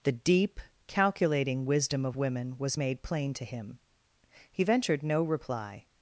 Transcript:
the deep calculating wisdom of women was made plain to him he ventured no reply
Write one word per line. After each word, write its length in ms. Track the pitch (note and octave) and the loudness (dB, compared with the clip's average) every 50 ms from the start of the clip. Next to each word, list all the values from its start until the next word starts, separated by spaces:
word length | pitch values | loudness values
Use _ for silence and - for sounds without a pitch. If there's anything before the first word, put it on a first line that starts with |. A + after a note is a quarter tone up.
| _ | _
the 80 | C#3 | -2
deep 480 | B2+ A#2 _ E3 F3+ F3+ G3 - _ - - - _ _ _ | -2 2 _ 4 6 6 4 0 _ -12 -18 -18 _ _ _
calculating 800 | - - G3+ G3 G3 G3 - F3+ D#3+ D3+ C#3+ C3+ C3+ B2+ C3 C3 | -4 2 2 2 2 4 2 2 2 2 2 0 0 -2 -2 0
wisdom 380 | C3 C#3+ D3 C#3 - D3 C3+ C3+ | 2 2 2 2 0 -2 -2 -2
of 120 | C3 B2 | -2 -2
women 400 | C3 C#3 C3+ B2+ B2 B2 B2+ B2+ B2+ | -2 -2 -2 -2 -4 -6 -8 -6 -4
was 200 | C3+ C#3 - | -4 -4 -2
made 260 | D3+ C#3+ C3 C3 C3 | -2 -2 -2 -4 -6
plain 320 | - - F3 D#3 C#3 C#3 C3+ | -6 -6 -4 -4 -2 -4 -4
to 120 | - B2+ | -6 -8
him 340 | - B2+ A#2+ G#2+ G#2 B2 - _ _ _ _ _ _ _ _ _ _ _ - - _ | -8 -8 -10 -10 -10 -14 -18 _ _ _ _ _ _ _ _ _ _ _ -20 -20 _
he 120 | _ - F#3 | _ 0 2
ventured 380 | G3 A3+ B3+ A#3+ - D#3+ C#3 | 4 4 2 4 2 0 2
no 220 | D3+ D3+ D3+ D#3 E3 | 2 0 2 2 2
reply 640 | D#3 D#3+ D3 - - B2 A2+ G#2+ G#2 G2+ - - _ _ _ | 2 0 -2 -2 -6 -6 -6 -6 -8 -12 -16 -18 _ _ _